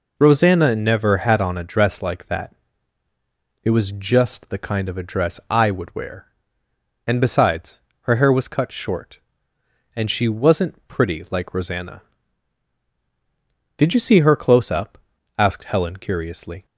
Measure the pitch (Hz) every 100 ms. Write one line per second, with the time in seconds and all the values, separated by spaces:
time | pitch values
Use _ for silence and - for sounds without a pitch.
0 | _ _ 147 143 175 175 151 110 107 113
1 | 107 98 117 110 92 90 87 110 104 -
2 | 92 87 - 92 - _ _ _ _ _
3 | _ _ _ _ _ _ 110 113 98 101
4 | 95 123 123 - - 101 - 101 92 90
5 | 90 98 87 - _ 113 110 95 87 -
6 | - - _ _ _ _ _ _ _ _
7 | - 123 123 - 110 82 - - _ _
8 | - 117 139 131 - - 127 - - 90
9 | - - _ _ _ _ _ _ _ -
10 | 110 - 120 107 143 160 190 _ _ -
11 | 107 80 - 92 90 92 90 90 90 -
12 | _ _ _ _ _ _ _ _ _ _
13 | _ _ _ _ _ _ _ - 156 240
14 | - 208 151 147 - 123 - 80 107 _
15 | _ _ _ - 101 - - 101 85 92
16 | - 87 82 85 - 85 _